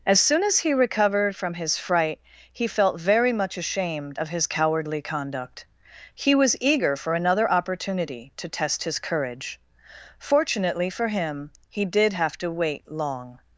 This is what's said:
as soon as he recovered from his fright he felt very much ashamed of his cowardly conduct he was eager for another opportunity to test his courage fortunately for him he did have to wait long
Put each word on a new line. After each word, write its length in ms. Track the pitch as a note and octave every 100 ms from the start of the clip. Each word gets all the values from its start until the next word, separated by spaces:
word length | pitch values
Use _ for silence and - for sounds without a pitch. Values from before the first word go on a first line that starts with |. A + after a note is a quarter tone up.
as 160 | - G3
soon 220 | - D#4
as 160 | G4+ G4
he 140 | D#4+
recovered 640 | C4+ B3 G#3+ G#3 G3+ G3+
from 180 | F#3+ F3+
his 240 | F3 D#3+ -
fright 420 | - F3 D#3+ - _ - -
he 140 | -
felt 340 | A#3 - F#3+ D#3+
very 320 | E3+ A3 B3
much 240 | A3+ F#3+ -
ashamed 600 | E3 G3+ F3+ D3+ C#3+ -
of 120 | D#3
his 180 | E3+ E3
cowardly 540 | - D#3+ D#3+ D3+ D3+
conduct 640 | - D#3 C#3 C3+ B2+ - - _ - - -
he 200 | - C#4
was 200 | C#4 C4+ -
eager 340 | C4 D4+ D#3+
for 200 | C#3 E3
another 360 | E3 F3 F#3 A3+
opportunity 800 | F3+ F3 F#3 - F#3 D3+ B2 C3 -
to 100 | -
test 380 | - D3+ -
his 140 | E3 -
courage 600 | - D#3+ C3 B2 - - _ _ - - - -
fortunately 720 | - C#4+ D#4 G#3+ F#3 E3 F3+
for 200 | - A3+
him 420 | G#3 D#3+ D3 D3 - _
he 160 | G#3
did 280 | G3 G#3 G#3+
have 240 | F#3 D#3+ -
to 120 | F3
wait 380 | E3 E3 C#3+ -
long 500 | D#3 D3 C3 B2 B2 _